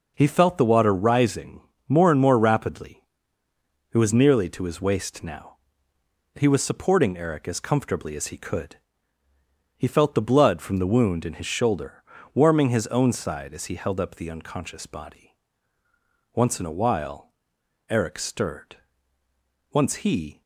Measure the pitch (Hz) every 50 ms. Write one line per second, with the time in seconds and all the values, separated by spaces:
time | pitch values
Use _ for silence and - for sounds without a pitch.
0 | _ _ _ - 143 143 - - 175 180 175 - 127 110 113 113 113 107 98 90
1 | 98 113 117 127 123 110 - 80 73 76 80 - _ _ _ _ _ - 131 160
2 | 185 180 151 131 135 135 131 113 110 110 110 110 - - 80 - 113 - - _
3 | _ _ _ _ _ _ _ _ _ _ _ _ _ _ _ _ _ _ - 117
4 | 113 104 110 120 135 147 139 117 92 82 - - 92 87 80 - 95 98 101 95
5 | - - - - - 85 73 71 - - - _ _ _ _ _ _ _ _ _
6 | _ _ _ _ _ _ _ - 147 143 139 135 - - 139 - - - 185 190
7 | 143 98 90 85 85 85 78 76 - - 87 - - - 151 143 - - 95 76
8 | - 78 76 73 - - - - - - - 87 73 - - _ _ _ _ _
9 | _ _ _ _ _ _ _ _ _ _ _ _ _ _ _ _ - 127 - 156
10 | 151 147 - 120 107 110 123 143 143 113 90 80 - - 98 92 92 90 110 127
11 | 120 101 87 82 80 82 78 - 87 - - - 123 117 104 71 71 - - _
12 | _ _ - - - - _ 120 147 160 160 151 143 127 120 117 104 - 117 123
13 | 131 123 104 - - 95 80 71 69 69 73 80 - - 90 - - 101 95 95
14 | 90 85 - - 82 80 80 80 - - - 92 85 - - - - - - 78
15 | 76 76 - _ _ _ _ _ _ _ _ _ _ _ _ _ _ _ _ _
16 | _ _ _ _ _ _ _ 113 123 120 - - 90 80 78 87 110 123 110 80
17 | 73 69 71 - - _ _ _ _ _ _ _ _ _ _ _ _ _ 107 110
18 | 87 78 _ - - - - - 110 82 71 65 - _ - _ _ _ _ _
19 | _ _ _ _ _ _ _ _ _ _ _ _ _ _ _ 143 143 - - -
20 | - 208 180 92 78 73 - _ _